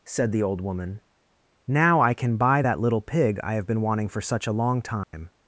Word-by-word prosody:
said 115 - -2
the 110 0 0
old 95 -3 -2
woman, 95 +1 -7 0.7
"Now 160 +5 +5
I 120 +1 +4
can 120 -2 -1
buy 130 +5 +4
that 125 -6 +1
little 115 -1 +1
pig 110 -3 0
I 110 - -4
have 105 -4 -4
been 110 -1 -1
wanting 110 -1 -1
for 105 +2 -7
such 115 +1 -3
a 110 - -1
long 120 +3 0
time." 95 -7 -9
110 Hz, 220 wpm, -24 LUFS, 105-125 Hz, 0.7 s, Now